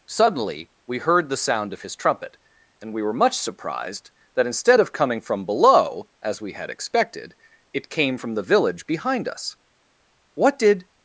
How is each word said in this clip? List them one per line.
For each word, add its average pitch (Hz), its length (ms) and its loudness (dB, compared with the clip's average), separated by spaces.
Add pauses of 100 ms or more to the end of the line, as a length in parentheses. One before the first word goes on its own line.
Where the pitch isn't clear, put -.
Suddenly 113 640 0 (160)
we 123 100 -4
heard 165 320 2
the 135 80 -2
sound 107 360 -2
of 92 100 -14
his - 160 -12
trumpet, - 420 -2 (420)
and 110 120 -12
we 107 100 -4
were 107 100 -2
much 139 240 2
surprised 73 720 -8 (240)
that 123 120 2
instead 226 340 4
of 190 140 0
coming 123 280 0
from 98 240 -4
below, 117 640 4 (120)
as 107 200 -6
we 98 120 -10
had 85 160 -10
expected, - 640 -4 (380)
it - 160 -6
came 135 280 0
from 117 180 -8
the 104 100 -2
village 127 420 2
behind 165 420 -4
us. - 280 -10 (760)
What 269 260 2
did 208 260 4 (180)